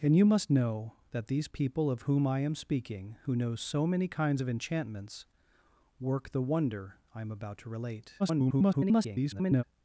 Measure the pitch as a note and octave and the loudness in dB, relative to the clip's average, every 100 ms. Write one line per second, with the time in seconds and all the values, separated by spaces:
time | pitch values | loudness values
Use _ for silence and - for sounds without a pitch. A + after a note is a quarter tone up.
0 | D3 D#3+ G#3 G#3 - C#3 A#2+ A2 A2+ _ | 6 6 8 4 4 2 2 -2 -8 _
1 | _ A#2+ A2+ C3+ D3+ - C3+ D#3+ D3+ B2 | _ -8 -4 -4 -4 -4 -4 0 -2 0
2 | - C#3+ C#3 C3+ C#3+ D#3 - C#3 - G#2 | 0 2 2 0 -2 -4 -2 -4 -4 -10
3 | G2 A2 - A#2+ A#2+ A#2 - D3 D#3+ F3+ | -10 -10 -2 0 0 -4 -4 -2 0 0
4 | F#3 - D3+ C#3 B2+ A#2 - E3 A#2 G#2 | -2 -2 0 0 -2 -4 -4 -4 -4 -8
5 | G2+ - - _ _ _ _ _ _ _ | -12 -16 -20 _ _ _ _ _ _ _
6 | B2+ C3+ - C3+ B2+ D#3+ C#3+ G#2 G2 - | -4 -4 -2 -4 0 0 0 -2 -10 -18
7 | _ A2 A2 G#2+ G#2 G2+ A#2 A2+ A#2+ A2 | _ -12 -10 -8 -10 -12 -10 -8 -8 -10
8 | - - F#3+ D#3 C3 C3+ G3 D#3+ G3 A3+ | -14 -4 0 2 2 4 4 2 2 2
9 | A2+ G#2 C#3 G#2 F#3 D3+ A#2+ _ | 2 -2 -4 -2 2 2 0 _